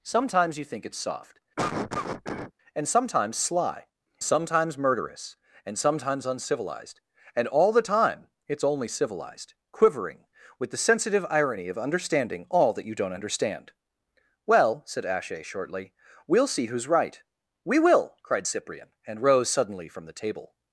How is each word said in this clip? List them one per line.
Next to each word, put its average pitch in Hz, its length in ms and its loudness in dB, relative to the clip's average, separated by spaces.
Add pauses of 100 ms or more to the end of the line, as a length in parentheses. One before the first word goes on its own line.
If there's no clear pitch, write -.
Sometimes 185 540 2
you 147 80 -8
think 107 200 -10
it's 107 120 -10
soft, - 420 -8 (1400)
and 147 140 -4
sometimes 131 480 0
sly, 160 500 -2 (360)
sometimes 160 540 0
murderous, 123 600 -2 (280)
and 101 140 -8
sometimes 139 480 -2
uncivilized; 120 760 -6 (360)
and 120 100 0
all 165 240 4
the 226 120 4
time 196 440 0 (220)
it's 143 160 -2
only 139 240 0
civilized; - 680 -6 (160)
quivering 120 560 2 (320)
with 123 120 -4
the 127 60 -8
sensitive 214 540 2
irony 127 380 0
of 92 100 -4
understanding 123 720 -2
all 147 240 4
that 98 120 -8
you 110 120 -6
don't 95 160 -2
understand." 95 580 -4 (760)
"Well," 151 380 6
said 113 200 -6
Ashe 90 420 -6
shortly, 95 460 -8 (340)
"we'll 247 220 4
see 123 180 -2
who's 120 220 -4
right." 151 340 0 (400)
"We 240 160 2
will," 330 440 4
cried 101 260 -2
Cyprian, - 480 -8 (100)
and 110 160 -8
rose 131 260 6
suddenly 98 420 -2
from 82 180 -14
the 80 120 -18
table. - 360 -8 (180)